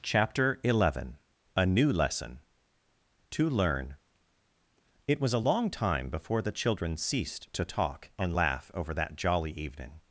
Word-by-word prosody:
CHAPTER 130 +5 +3
eleven 110 - +2 0.4
A 95 - +5
NEW 120 +11 +5
LESSON 60 - -1 0.9
TO 155 - +1
LEARN 70 - 0 1.1
It 145 0 +2
was 135 -3 +2
a 120 -2 +1
long 230 -2 +3
time 65 - -1
before 80 - -2
the 105 -1 -3
children 85 -8 -1
ceased 80 - -3
to - - -2
talk - - -3
and 90 -2 -1
laugh 80 -7 +1
over - - -4
that - - -3
jolly 85 -3 0
evening. 75 0 -10
95 Hz, 140 wpm, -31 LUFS, 80-120 Hz, 1.1 s, A